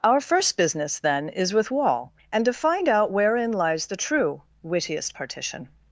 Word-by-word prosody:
Our 240 Hz, +5 st, +6 dB
first 355 Hz, -, +2 dB
business, 155 Hz, -4 st, 0 dB
then, 145 Hz, -1 st, 0 dB
is 185 Hz, +1 st, -1 dB
with 220 Hz, +2 st, +2 dB
Wall, 260 Hz, -, 0 dB, 0.2 s
and 220 Hz, +2 st, +1 dB
to 250 Hz, -, +3 dB
find 325 Hz, +5 st, 0 dB
out 210 Hz, -3 st, +4 dB
wherein 225 Hz, +3 st, +2 dB
lies 165 Hz, -5 st, 0 dB
the 195 Hz, -, -7 dB
true 300 Hz, -, 0 dB, 0.2 s
"Wittiest 170 Hz, -1 st, -3 dB
Partition." -, -, -8 dB
210 Hz, 175 wpm, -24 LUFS, 160-250 Hz, 0.2 s, Our